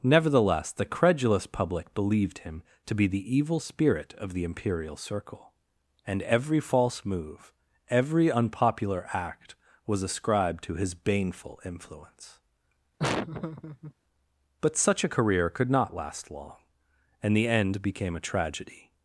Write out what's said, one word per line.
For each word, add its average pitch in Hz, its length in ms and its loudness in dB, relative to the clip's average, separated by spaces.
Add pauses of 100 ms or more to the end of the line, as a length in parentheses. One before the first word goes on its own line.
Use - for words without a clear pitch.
Nevertheless 127 680 4
the - 140 -2
credulous 127 600 4
public 85 480 -4
believed 101 460 2
him 82 240 -10 (220)
to 113 100 -2
be 104 120 4
the 98 300 -2
evil 156 220 0
spirit 123 600 0
of 92 160 -8
the 90 120 -2
Imperial 82 500 -4
circle, - 580 -10 (540)
and 98 140 -2
every 147 400 0
false 123 420 0
move, 85 480 -6 (380)
every 151 420 4
unpopular 110 800 0
act, - 440 -8 (300)
was 101 180 0
ascribed 92 600 0
to 104 120 -6
his 90 180 -2
baneful 98 720 -2
influence. - 760 -16 (2250)
But 151 160 0
such - 260 2
a 165 60 -2
career 95 400 2
could 123 220 -2
not 120 240 2
last 76 360 -10
long, 71 260 -14 (640)
and 107 140 2
the 113 140 4
end 95 340 2
became 95 320 -2
a 80 60 -6
tragedy. - 720 -6 (140)